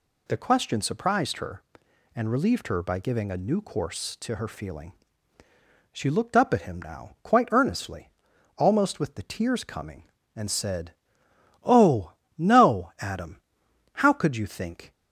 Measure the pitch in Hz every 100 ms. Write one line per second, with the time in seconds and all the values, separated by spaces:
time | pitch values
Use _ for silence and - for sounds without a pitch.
0 | _ _ - 110 - 254 - 113 - -
1 | 185 202 127 - - 98 _ - _ _
2 | _ - 110 123 196 247 - 92 87 92
3 | 127 117 104 92 95 185 - - 82 -
4 | - - - 101 110 - 98 76 80 -
5 | _ _ _ - _ _ _ _ _ -
6 | 135 170 233 226 247 110 - 87 80 78
7 | 117 - - 233 233 233 262 - - 78
8 | - _ _ _ _ - 160 214 196 -
9 | 147 - - - 233 254 - - 78 76
10 | - _ _ - 107 - 104 90 82 _
11 | _ _ _ _ _ _ - 247 196 120
12 | 85 _ _ - 175 247 202 101 85 -
13 | 98 92 82 - _ _ _ _ _ -
14 | 285 285 165 117 101 - 87 85 - _
15 | _